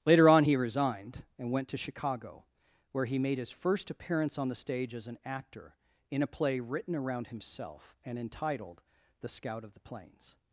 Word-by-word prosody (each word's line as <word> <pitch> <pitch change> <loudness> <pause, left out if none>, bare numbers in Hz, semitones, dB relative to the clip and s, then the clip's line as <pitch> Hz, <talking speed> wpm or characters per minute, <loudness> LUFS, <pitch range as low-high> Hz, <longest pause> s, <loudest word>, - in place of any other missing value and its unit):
Later 165 0 +11
on 160 -1 +11
he 145 -1 +6
resigned 125 -3 -1
and 120 -2 -5
went 135 0 -1
to 140 - -4
Chicago, 130 -5 -5 0.5
where 135 -1 0
he 135 +3 -1
made 135 0 +1
his 120 - -6
first 190 +2 -1
appearance 155 -4 -2
on 135 -2 0
the 125 - -3
stage 125 -3 -4
as 115 -1 -9
an 120 -1 -10
actor 135 0 -10 0.3
in 140 +1 +1
a - - +2
play 135 -5 0
written 150 +8 -4
around 130 -4 -3
himself 115 -4 -9
and 120 -1 -7
entitled, 120 - -5 0.4
"The - - -7
Scout 110 0 -6
of 105 - -17
the - - -26
Plains." - - -16
130 Hz, 190 wpm, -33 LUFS, 120-145 Hz, 0.5 s, Later